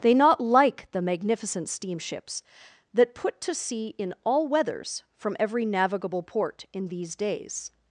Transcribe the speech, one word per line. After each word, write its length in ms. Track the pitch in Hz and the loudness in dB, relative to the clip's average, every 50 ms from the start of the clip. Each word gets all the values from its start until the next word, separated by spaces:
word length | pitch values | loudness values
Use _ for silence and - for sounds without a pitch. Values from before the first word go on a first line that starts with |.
They 120 | - 233 247 | 6 6 6
not 280 | 262 285 311 - - | 8 8 6 6 4
like 460 | 247 226 240 262 285 262 - - - _ | 2 4 6 6 6 6 2 -4 -18 _
the 100 | - 185 | -4 -2
magnificent 680 | 175 185 180 170 196 208 233 214 220 196 - 190 160 - | 0 0 -2 -2 0 -2 -2 -2 -4 -6 -6 -6 -6 -6
steamships, 760 | - - 202 185 180 165 - - 156 - _ - - - _ _ _ - - - _ _ _ _ - | -8 -8 -6 -6 -6 -8 -6 -8 -10 -10 _ -12 -12 -12 _ _ _ -20 -20 -20 _ _ _ _ 4
that 220 | 208 240 240 240 | 4 4 4 2
put 240 | - - 370 - _ | -4 -4 -4 -4 _
to 140 | - - 330 | -6 -6 -4
sea 400 | - - - 247 220 220 220 - | -4 -6 -6 -6 -6 -6 -8 -6
in 160 | - 202 185 - _ _ | -6 -6 -6 -6 _ _
all 240 | 220 254 302 320 | 0 2 2 2
weathers 560 | 277 285 311 294 165 - - - - - - _ _ _ | 2 2 2 2 0 -4 -8 -10 -10 -10 -10 _ _ _
from 220 | _ - 214 196 - | _ -6 -6 -2 -2
every 260 | 220 202 220 240 226 | -2 0 0 -2 0
navigable 580 | 214 202 185 190 190 202 190 190 175 175 180 170 | 0 2 2 2 2 0 -2 -4 -4 -4 -4 -6
port 420 | - - 220 190 - - - - _ - | -4 -2 -2 -2 -2 -4 -10 -20 _ -10
in 160 | 190 190 175 | -8 -8 -6
these 260 | 185 175 175 165 - | -6 -8 -8 -10 -8
days. 560 | - 208 208 175 - - - - - - - _ _ _ _ | -6 -4 -4 -4 -6 -8 -10 -12 -12 -12 -14 _ _ _ _